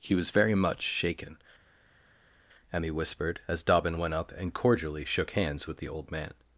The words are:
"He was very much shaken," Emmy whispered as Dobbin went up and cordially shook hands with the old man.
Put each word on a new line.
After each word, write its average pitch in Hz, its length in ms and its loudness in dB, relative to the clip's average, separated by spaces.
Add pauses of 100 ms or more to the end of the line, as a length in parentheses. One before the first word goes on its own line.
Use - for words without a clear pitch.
"He 98 120 2
was 87 160 0
very 107 240 6
much 92 280 2
shaken," - 540 -4 (1400)
Emmy 82 200 -2
whispered 80 560 -2
as 85 160 -4
Dobbin 85 340 4
went 85 160 -2
up 80 180 -4
and 90 220 -6
cordially 78 500 2
shook - 280 -2
hands 82 340 -2
with 76 120 -8
the - 100 -8
old 78 240 -8
man. 78 220 -6 (240)